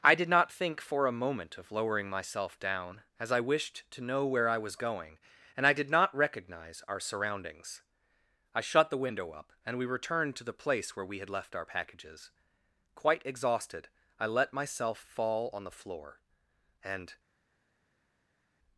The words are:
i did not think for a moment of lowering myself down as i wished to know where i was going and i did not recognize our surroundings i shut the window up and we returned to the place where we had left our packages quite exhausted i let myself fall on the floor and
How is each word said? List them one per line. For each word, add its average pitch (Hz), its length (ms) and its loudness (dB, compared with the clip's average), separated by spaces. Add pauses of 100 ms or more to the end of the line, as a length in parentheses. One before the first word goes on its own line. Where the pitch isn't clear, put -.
i 156 120 10
did 170 140 0
not 175 220 6
think 165 300 -2
for 139 240 2
a 127 60 4
moment 120 480 -4
of - 120 -16
lowering 107 380 0
myself 95 500 -4
down 95 440 -4 (160)
as 117 120 -2
i 123 80 4
wished 135 520 0
to 135 100 -12
know 131 240 0
where 123 240 4
i 117 80 2
was 107 180 -4
going 90 440 -6 (360)
and 131 120 4
i 143 60 8
did 139 180 0
not 170 240 6
recognize 90 720 -2
our 98 120 -2
surroundings 98 840 -4 (680)
i 117 80 2
shut 156 280 6
the 139 80 -2
window 107 340 -2
up 76 220 -14 (100)
and 117 140 -4
we 127 80 0
returned 139 520 -2
to - 60 -12
the 117 140 -8
place 127 380 -2
where 98 100 -4
we 98 140 -8
had 98 100 -10
left 98 260 -6
our 85 100 -4
packages - 680 -8 (640)
quite - 320 2
exhausted 120 640 -2 (300)
i 110 80 -2
let 120 280 2
myself 127 440 -2
fall 110 540 -2
on 101 120 -10
the 90 140 -12
floor 76 440 -10 (600)
and 95 320 -8 (1600)